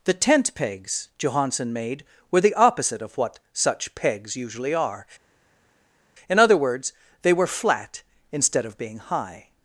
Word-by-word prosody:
The 185 - +2
tent 265 +7 +4
pegs 95 -1 -5
Johansen 130 -4 -1
made 120 +5 -7 0.3
were 180 0 +5
the 210 +2 +4
opposite 220 - +4
of - - -12
what - - -3 0.2
such - - -1
pegs 105 +1 -3
usually 125 +2 -6
are; 165 -1 -3 1.2
in 185 - +2
other 230 -1 +9
words, 130 -2 -2 0.3
they 180 - +5
were 180 0 +3
flat - - -2 0.3
instead 140 -5 +2
of 105 -1 -14
being 115 -1 -10
high. - - -7
135 Hz, 150 wpm, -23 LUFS, 115-185 Hz, 1.2 s, other